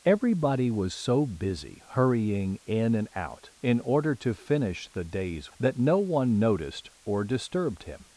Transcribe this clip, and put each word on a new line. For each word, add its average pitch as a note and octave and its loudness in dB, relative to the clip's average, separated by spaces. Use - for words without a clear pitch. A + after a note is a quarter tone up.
Everybody D3+ 2
was G2 0
so C#3 2
busy E2 -6
hurrying G#2+ 2
in A2+ 2
and G#2+ -2
out - -10
in A#2+ 2
order D3 0
to A#2+ -2
finish A2+ -2
the F#2 -6
day's F2 -6
that B2+ -2
no D3 2
one C3+ 2
noticed F#2+ 0
or G2+ -2
disturbed B2+ -4
him. - -16